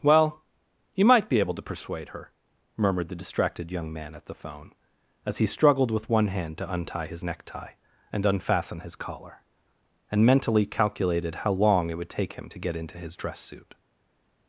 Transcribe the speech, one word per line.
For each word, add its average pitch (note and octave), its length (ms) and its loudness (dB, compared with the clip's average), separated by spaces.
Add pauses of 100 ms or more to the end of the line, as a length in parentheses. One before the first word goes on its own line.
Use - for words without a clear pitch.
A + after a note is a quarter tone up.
"Well, D3+ 400 4 (520)
you F#3+ 100 4
might A#3 240 6
be B2 80 4
able F2+ 160 4
to F2 80 -4
persuade E2+ 480 -8
her," - 240 -14 (420)
murmured F#2 340 2
the F#2 60 -6
distracted E2+ 560 -2
young E2 220 -4
man D#2 220 -8
at D#2 100 -16
the D#2+ 80 -10
'phone, D2+ 400 -12 (540)
as G#2+ 100 -4
he A2+ 80 4
struggled C3+ 460 4
with A2 180 -2
one A2 180 4
hand E2+ 300 -4
to F#2 160 -6
untie E2+ 320 -4
his E2 180 -8
necktie - 520 -8 (400)
and G#2 120 -2
unfasten F#2+ 560 0
his E2+ 140 -10
collar, - 500 -12 (640)
and G#2+ 160 4
mentally A#2+ 420 4
calculated F2 760 -2
how G#2+ 80 0
long F#2+ 400 2
it E2 80 -6
would F2 120 -8
take - 240 -4
him - 140 -12
to - 100 -14
get F2 180 -4
into E2 220 -8
his E2 180 -8
dress - 220 -6
suit. - 340 -12 (760)